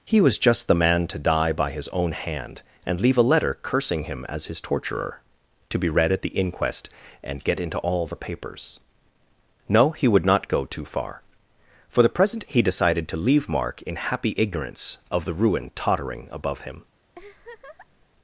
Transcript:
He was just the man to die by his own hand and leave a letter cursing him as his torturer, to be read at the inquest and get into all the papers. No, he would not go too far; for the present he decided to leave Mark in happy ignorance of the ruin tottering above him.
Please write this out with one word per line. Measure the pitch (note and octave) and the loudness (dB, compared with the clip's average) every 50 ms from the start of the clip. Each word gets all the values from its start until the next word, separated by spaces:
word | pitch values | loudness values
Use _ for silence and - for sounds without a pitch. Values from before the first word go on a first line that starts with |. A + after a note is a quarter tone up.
| _ | _
He | - G#3+ A3 | 4 4 6
was | F#3 C#3 G#2+ - | 6 6 4 6
just | - A#2+ A#2 - - | 4 4 4 4 4
the | - F#2 | 2 4
man | F2 E2+ E2 E2+ F2 E2+ | 4 6 4 4 4 2
to | E2 - D#2 | -2 -4 -2
die | D2 E2 D#2+ D#2+ D#2+ D#2+ | 0 2 2 4 2 2
by | D#2+ D#2 D2 C#2+ | 0 0 -2 -2
his | C#2+ D2 C#2+ - | -2 -4 -4 -2
own | - F2+ F2 E2+ | 0 0 0 0
hand | D#2 - - F2 D#2 C#2+ A#1+ A1+ - - _ _ _ _ _ | -2 -4 -6 -6 -6 -6 -8 -10 -14 -16 _ _ _ _ _
and | - F2+ F2 | -4 -2 2
leave | G2+ B2+ B2+ | 2 2 4
a | B2 A#2 B2 | 4 4 4
letter | D3+ D#3 E2+ C#2+ C2+ _ | 4 2 0 -2 -4 _
cursing | - - - C3+ - - F2 D#2+ C#2+ | -6 -4 -2 -2 0 0 -2 -2 -4
him | - D2 C2 C2 | -6 -8 -8 -8
as | - - D#2 - | -8 -6 -6 -6
his | - E2 - | -6 -8 -8
torturer, | - - C#2+ C#2 - - A1+ G#1+ G1+ G1+ - - _ _ _ _ _ _ _ _ _ _ | -4 -4 -4 -4 -2 -4 -6 -4 -6 -6 -8 -14 _ _ _ _ _ _ _ _ _ _
to | - F#2 | -2 -2
be | F2+ E2 | 0 2
read | D#2 E2 E2 E2 | 2 2 4 4
at | F#2+ F#2+ | 2 0
the | - - - | -2 -4 -2
inquest | F#2+ F#2+ F2+ - - - B1 - - - - - - - - - - - | -2 -2 -2 -2 -2 -4 -2 -2 -6 -8 -10 -16 -18 -20 -20 -20 -16 -12
and | - C#2+ C#2+ - | -10 -10 -4 -2
get | F2 E2+ - | -2 -2 -2
into | F2+ E2+ - F2+ | -4 -4 -4 -4
all | - F2 F2+ F2 E2+ | -2 0 0 0 -2
the | E2+ - | -4 -6
papers. | - - - F2 - - - G1+ - - - - - _ _ _ _ _ _ _ _ _ _ _ _ _ _ _ _ _ - | -10 -8 -10 -8 -8 -10 -12 -10 -10 -12 -12 -12 -16 _ _ _ _ _ _ _ _ _ _ _ _ _ _ _ _ _ 2
No, | G2 A2 B2+ D#3 | 4 6 6 4
he | D#3 - - | 2 0 2
would | B2 G2+ F#2+ E2 | 4 4 4 6
not | F#2+ F#2+ G2 - - | 6 2 2 2 0
go | - D2 C#2 | -2 -2 -2
too | - - D#2 D2 | -4 -8 -8 -8
far; | - - - A#1 G1+ G1+ - _ _ _ _ _ _ _ _ _ _ _ _ _ _ | -6 -6 -6 -6 -6 -10 -14 _ _ _ _ _ _ _ _ _ _ _ _ _ _
for | - B2 | 2 4
the | A#2 A#2 | 4 4
present | - - F#3+ G#3+ - A3+ - | 4 2 2 2 2 -6 -8
he | - - B2 | 0 0 2
decided | G#2 F#2 F2+ - F#2+ E2+ E2 E2+ D#2+ - | 2 2 2 2 2 2 2 0 -2 -4
to | - | -4
leave | E2 F2 A#2+ C#3+ D3 - - | -2 0 2 2 2 2 0
Mark | D#2+ C2+ B1 A#1+ - - - | -2 -2 -2 -4 -6 -8 -10
in | - E2 | -10 -8
happy | - - - B2+ - - A2 - | -6 -6 -6 -6 -2 -2 -2 0
ignorance | - A2 G#2+ F2+ D#2+ C2+ A#1 G1+ - - - - - _ _ | 0 -2 0 0 -4 -4 -4 -4 -4 -4 -4 -4 -8 _ _
of | - F2+ E2+ | -4 -2 -2
the | F#2 D#2+ | -2 0
ruin | E2+ A2 A2 F2 C#2+ B1+ C2 _ | 2 2 2 2 0 -4 -6 _
tottering | - - G#2+ F#2+ D#2+ C#2+ C2 A#1+ A1+ - - | -4 0 0 0 0 -2 -8 -8 -10 -12 -12
above | - D2 C#2+ D2+ C#2+ - | -12 -6 -4 -4 -6 -6
him. | - - - - - _ _ _ _ _ _ E4+ F#4+ G4+ G4+ _ _ A#4 A#4 _ - C5+ D#5+ _ G#5+ _ _ _ _ _ _ _ | -10 -14 -14 -14 -18 _ _ _ _ _ _ -20 -20 -20 -20 _ _ -20 -20 _ -20 -20 -20 _ -20 _ _ _ _ _ _ _